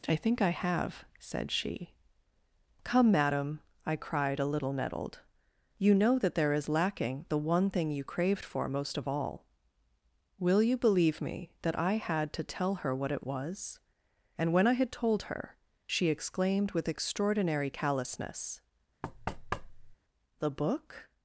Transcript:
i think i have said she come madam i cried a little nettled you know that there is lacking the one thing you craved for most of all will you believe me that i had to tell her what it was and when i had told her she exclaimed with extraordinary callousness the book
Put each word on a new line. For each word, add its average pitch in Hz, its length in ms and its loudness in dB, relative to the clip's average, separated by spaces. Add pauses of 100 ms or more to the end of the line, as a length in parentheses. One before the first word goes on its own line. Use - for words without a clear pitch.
i 160 80 4
think 233 260 0
i 190 80 4
have - 560 -2 (140)
said - 320 -6
she - 420 -4 (880)
come 240 280 6
madam 143 500 2 (240)
i 156 100 0
cried 143 440 -2
a 143 80 2
little 143 260 0
nettled - 480 -4 (560)
you 202 160 6
know 214 240 6
that 208 160 0
there 147 200 2
is 147 140 0
lacking 156 640 -2
the 151 80 0
one 170 320 2
thing 160 220 0
you 143 120 -4
craved 190 400 -2
for 131 240 -4
most 139 300 -4
of 135 100 -4
all 139 380 -4 (920)
will 185 240 4
you 247 140 2
believe 185 440 4
me - 300 -6 (120)
that 165 140 0
i 185 180 0
had 156 400 -2
to 151 100 -6
tell 190 300 -4
her 135 200 -2
what 135 160 -4
it - 160 -4
was 139 540 -8 (560)
and 165 160 0
when 185 140 6
i 247 60 4
had 247 200 0
told 220 300 0
her - 340 -10 (280)
she - 220 0
exclaimed 190 640 0
with 160 160 -2
extraordinary 165 840 0
callousness - 920 -4 (1800)
the 151 120 0
book - 580 -4 (160)